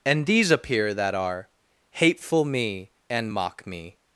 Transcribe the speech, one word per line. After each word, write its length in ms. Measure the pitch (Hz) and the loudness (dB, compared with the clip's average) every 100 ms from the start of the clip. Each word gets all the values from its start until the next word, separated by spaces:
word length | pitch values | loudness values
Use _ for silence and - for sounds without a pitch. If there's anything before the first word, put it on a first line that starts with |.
And 200 | 139 151 | 2 0
these 260 | 151 220 196 | 4 2 4
appear 420 | 151 - 113 104 | 2 2 -2 0
that 200 | 101 98 | -2 -2
are 360 | 95 92 90 - _ _ _ _ | -2 -4 -6 -12 _ _ _ _
hateful 540 | - 165 - - 165 | 2 2 2 0 0
me 460 | 147 131 113 95 92 _ _ | 2 -2 -2 -6 -12 _ _
and 240 | 120 110 | -4 -2
mock 360 | 104 90 - - | -4 -4 -6 -12
me. 300 | 87 85 _ _ | -12 -14 _ _